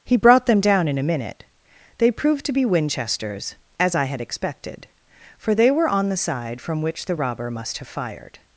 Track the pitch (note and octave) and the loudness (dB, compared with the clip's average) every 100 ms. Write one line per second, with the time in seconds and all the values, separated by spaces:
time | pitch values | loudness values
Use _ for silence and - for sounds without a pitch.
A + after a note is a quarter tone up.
0 | - B3 A#3+ B3+ B3+ G#3 G3+ G3 D#3+ C#3 | 2 4 8 6 6 2 4 2 2 0
1 | C#3+ D#3+ G#2+ - - _ _ _ - - | 0 -2 -4 -10 -20 _ _ _ -20 0
2 | A#3 A#3 D4+ D4 D4 B3+ B3+ F3 D3+ C#3+ | 0 2 0 0 -2 0 2 2 0 -2
3 | A2+ - G#2+ G2+ - - _ - F3+ D#3+ | -6 -6 -6 -8 -10 -14 _ -2 0 0
4 | C3+ C3+ A#2+ - F3 - - - - _ | -2 -4 -8 -6 -8 -8 -14 -14 -20 _
5 | _ _ - - - G#3 A#3+ C#4+ E4 G3 | _ _ -20 -8 -2 4 4 4 0 0
6 | G3 F#3+ - B2+ A#2 A#2+ - D#3+ D#3 - | 0 -2 -4 -4 -6 -8 -6 -4 -4 -6
7 | - E3 C3 A#2+ B2 A#2 A#2 - B2 - | -6 -4 -4 -4 -6 -6 -8 -10 -10 -8
8 | B2 G2+ - - _ | -8 -10 -16 -20 _